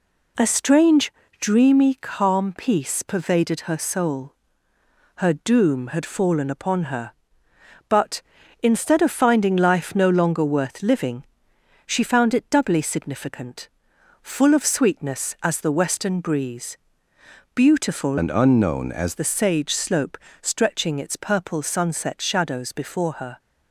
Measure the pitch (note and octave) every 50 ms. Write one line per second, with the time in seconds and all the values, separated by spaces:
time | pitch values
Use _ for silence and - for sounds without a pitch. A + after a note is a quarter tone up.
0 | _ _ _ _ _ _ _ - A#3 - - - - - C#4 D4+ E4 E4 D#4 D4
1 | - - _ _ _ _ _ _ - G#3 G#3 A#3 B3+ C4+ C#4 C4+ C4+ C4+ C4 _
2 | - - - - G3+ F#3+ F#3+ F#3+ G3 G3 F3+ - - - A3+ D#3+ C3 - - -
3 | - - - F#3+ D#3 - F3+ E3+ E3+ - E3 - - - D#3+ D3+ - - - F#3+
4 | F3+ D#3+ C#3 C3+ C3 C#3+ _ _ _ _ _ _ _ _ _ _ _ _ _ _
5 | _ _ _ - F#3 F3+ D#3 D3 _ - A#3+ B3 G#3 D#3 C3+ B2+ B2 B2+ D3 E3+
6 | D3 - - - G3 F3+ E3+ D3+ C#3 C#3 C#3 _ - F#3+ F#3 F#3 E3+ B2+ C#3 A#2+
7 | A#2 G#2+ _ _ _ _ _ _ _ _ _ _ - - - - _ _ A3 G#3
8 | - - - - _ _ _ _ - _ _ _ - A#3 A#3 - - - D4+ D#4+
9 | F4 C4 - - B3+ A#3+ A#3 A3+ G3+ G3 F#3+ F3+ F3+ F3+ F3+ F3+ - - - G3
10 | F#3+ F#3+ F3+ F3+ F3 E3+ E3 E3 D#3 D3 D3 C#3+ C3+ B2+ _ - G3 G#3 C4 -
11 | - B2+ A#2+ B2 - _ _ _ _ _ _ _ _ _ _ _ _ - - -
12 | A#3 - B3 A#3+ A#3+ A#3 B3 A#3 _ _ - C#4+ C#4 - F3 D#3+ D3 - - D3+
13 | - D3 C#3 - - C3+ - - B2+ B2 - - - _ _ _ _ _ _ _
14 | _ _ _ _ _ - - - C4 D4 D4+ D4 - - - - C4+ G3+ D#3+ _
15 | D3+ C#3 C3 - - - - _ - E3+ D3+ - - D#3+ C#3+ E3 F3+ D#3+ - -
16 | - G3 F#3 F3+ E3+ E3+ D#3 C#3+ C3+ B2 A#2+ A#2+ - - - _ _ _ _ _
17 | _ _ _ _ _ - - - _ _ _ - B3 C#4+ D#4 C#4 - - E3+ -
18 | - C#3+ C3+ C#3+ E2+ D2+ D2+ G#2 B2+ C3+ C3 A#2 G#2 E2+ C#2+ C2 B1+ B1+ A#1+ -
19 | F2 F2 - - D#3+ - - - A3 G3 E3+ D3+ D3 - - - - - G3 D#3
20 | C3 - - - _ - - _ - - - - A#3 - _ - - E3+ D3 C#3+
21 | - - - - - - G#3 F#3+ F3+ - F3+ D#3 C#3+ - - F#3 F3 E3+ D#3 -
22 | - D3 - - - - - F#3+ E3+ - C3+ B2 B2 - - - C3+ - - F#3
23 | F3 E3 - - C3 B2 A#2+ _ _ _ _ _ _ _